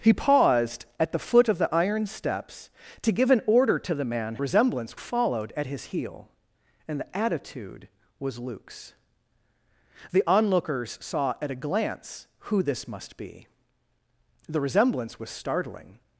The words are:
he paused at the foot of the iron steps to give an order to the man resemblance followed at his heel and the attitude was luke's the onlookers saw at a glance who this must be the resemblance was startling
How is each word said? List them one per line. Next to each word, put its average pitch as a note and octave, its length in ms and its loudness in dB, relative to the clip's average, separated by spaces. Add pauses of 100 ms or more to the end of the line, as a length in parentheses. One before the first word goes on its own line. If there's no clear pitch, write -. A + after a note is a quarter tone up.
he A3 120 8
paused D3 720 4 (140)
at D#3+ 120 2
the D#3 80 -2
foot A#3+ 280 6
of F#3+ 120 0
the F3 140 0
iron G3+ 340 0
steps - 640 -6 (320)
to A3+ 80 4
give A3+ 180 2
an B3 160 6
order A3+ 340 4
to - 140 -4
the C#3+ 120 -2
man A2+ 340 -4
resemblance C#3 580 0
followed C3 640 -2
at D3 100 -4
his C3 200 -8
heel A2 420 -8 (580)
and D3+ 140 -4
the - 180 -8
attitude C3+ 720 -6 (320)
was C3 180 -4
luke's - 560 -12 (1200)
the F3+ 140 2
onlookers F3 760 0
saw C#3+ 400 -2
at C#3+ 80 -6
a C3 60 -6
glance D3+ 720 -6 (120)
who G3+ 220 0
this B2+ 240 -2
must G2+ 300 -12
be F2+ 320 -12 (1000)
the D#3 120 -2
resemblance C#3 580 0
was A2+ 120 -10
startling G#2+ 680 -6 (220)